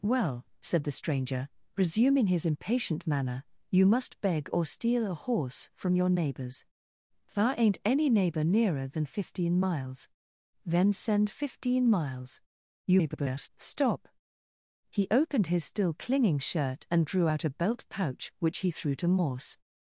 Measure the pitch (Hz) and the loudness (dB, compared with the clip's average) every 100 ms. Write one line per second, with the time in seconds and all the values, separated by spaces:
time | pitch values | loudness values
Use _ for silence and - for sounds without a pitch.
0 | 202 254 170 123 - - - 165 143 - | 0 0 0 -4 -12 -6 0 0 0 -4
1 | - 139 131 127 139 - - - 175 220 | -2 -2 -2 -4 -6 -12 -10 0 2 4
2 | 254 277 196 180 165 151 - 247 - 151 | 2 4 2 2 0 -2 -2 -2 0 -4
3 | - 143 127 127 - - _ 180 190 240 | -2 -2 -2 -6 -12 -20 _ 4 4 4
4 | - - 196 160 147 170 165 - 233 240 | -2 -4 -2 -2 -2 -2 -2 -2 -2 0
5 | 214 170 - 226 127 - - _ 180 180 | -2 -6 -4 -2 -2 -6 -8 _ 0 2
6 | 180 180 151 131 127 - - _ _ _ | 2 2 0 -4 -8 -8 -14 _ _ _
7 | _ _ _ - 226 269 220 196 - 277 | _ _ _ -2 0 2 0 2 0 0
8 | 302 220 185 156 156 208 226 139 135 156 | 2 2 2 2 2 2 2 0 -4 -4
9 | 151 - 185 - 170 175 190 156 131 131 | -4 -4 -6 -4 0 2 0 -2 -6 -10
10 | - _ _ _ _ _ 180 170 196 196 | -14 _ _ _ _ _ -2 2 4 2
11 | - 208 208 - 285 - 247 254 247 196 | 2 2 0 -2 -8 -4 -2 2 4 2
12 | 143 127 127 - _ _ _ _ - 185 | 0 -6 -10 -14 _ _ _ _ 2 2
13 | 160 - 139 135 - _ - - 262 160 | 2 -2 -2 -2 -6 _ -10 0 0 0
14 | _ _ _ _ _ _ _ _ _ - | _ _ _ _ _ _ _ _ _ -4
15 | 196 247 320 254 160 175 - - 185 160 | 2 2 2 0 2 0 -2 -2 -2 -2
16 | - 277 226 147 - 165 135 135 - 170 | -2 2 2 2 0 -2 -2 -4 -2 0
17 | 156 185 170 151 151 - 180 240 - - | 2 2 0 0 -2 -2 -2 -4 -8 -4
18 | 165 127 - _ 165 - 185 - 147 139 | -4 -4 -12 _ -2 0 -4 -2 -4 0
19 | 170 185 156 127 - - _ _ | 0 2 0 -2 -6 -8 _ _